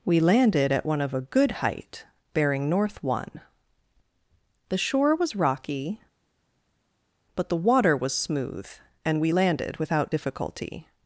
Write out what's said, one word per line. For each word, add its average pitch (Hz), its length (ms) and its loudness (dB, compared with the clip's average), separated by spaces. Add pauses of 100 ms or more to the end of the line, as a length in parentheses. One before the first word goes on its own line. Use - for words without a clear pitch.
We 170 160 4
landed 170 520 4
at 135 140 0
one 151 140 -2
of 139 140 -4
a 131 80 -4
good 262 320 2
height, - 520 -6 (280)
bearing 143 340 0
north 202 360 -2
one. - 380 -4 (1300)
The 190 80 0
shore 277 360 2
was 320 220 -2
rocky, 147 680 -2 (1300)
but 175 140 -4
the 170 80 0
water 196 380 4
was 131 200 -4
smooth, - 500 -4 (380)
and 156 160 0
we 160 120 0
landed 175 480 0
without 156 360 -2
difficulty. - 760 -6 (200)